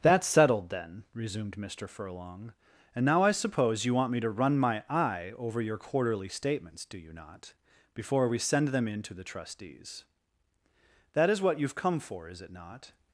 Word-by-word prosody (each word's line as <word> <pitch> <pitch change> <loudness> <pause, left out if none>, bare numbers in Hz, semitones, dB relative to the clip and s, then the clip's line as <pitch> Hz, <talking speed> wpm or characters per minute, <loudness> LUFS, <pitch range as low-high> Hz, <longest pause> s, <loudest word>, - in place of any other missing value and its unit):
"That's 185 0 +7
settled 110 - +5
then," 85 +6 -9
resumed 105 -3 -7
Mister 100 -4 -9
Furlong; 90 +4 -13 0.4
"and 120 +1 0
now 160 +5 +5
I 200 - +7
suppose 145 - +1
you 125 - +2
want 130 0 +1
me 120 - 0
to 115 -1 -1
run 135 +6 +2
my 120 -5 +1
eye 165 +3 -1
over 115 -1 -4
your 110 -1 -4
quarterly 115 -8 -2
statements, 95 - -5
do 105 - -15
you 80 -2 -18
not, 80 -1 -18 0.4
before 135 -2 0
we 120 0 -1
send 145 +2 +2
them 130 -4 0
in 105 0 -7
to - - -11
the 95 - -14
trustees? 95 - -13 1.1
That 155 +3 +4
is 210 -1 +2
what 170 -5 +2
you've 140 -1 -2
come 180 -4 -1
for, 85 -10 -12
is 90 0 -15
it 95 - -16
not?" 85 -1 -17
115 Hz, 185 wpm, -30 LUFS, 95-145 Hz, 1.1 s, That's